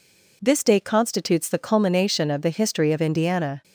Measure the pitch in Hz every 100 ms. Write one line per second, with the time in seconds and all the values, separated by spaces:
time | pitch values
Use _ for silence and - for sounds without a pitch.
0 | _ _ _ _ 208 294 - 202 - 214
1 | 233 202 - 170 - 175 - 214 196 180
2 | 202 - 151 143 165 160 220 - 151 156
3 | 160 160 165 180 147 139 _